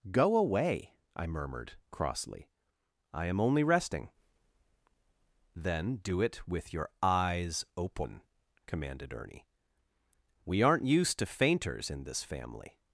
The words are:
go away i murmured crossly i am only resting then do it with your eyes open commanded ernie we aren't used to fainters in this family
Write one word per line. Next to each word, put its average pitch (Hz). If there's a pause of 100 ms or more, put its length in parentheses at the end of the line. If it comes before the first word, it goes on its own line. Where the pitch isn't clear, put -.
go 143
away 139 (180)
i 85
murmured 69 (180)
crossly - (640)
i 82
am 95
only 143
resting 165 (1400)
then 87
do 92
it -
with 87
your 80 (120)
eyes 90 (100)
open 67 (440)
commanded 67
ernie 50 (1000)
we 98
aren't 147
used 165
to -
fainters 131
in 69
this -
family 60 (140)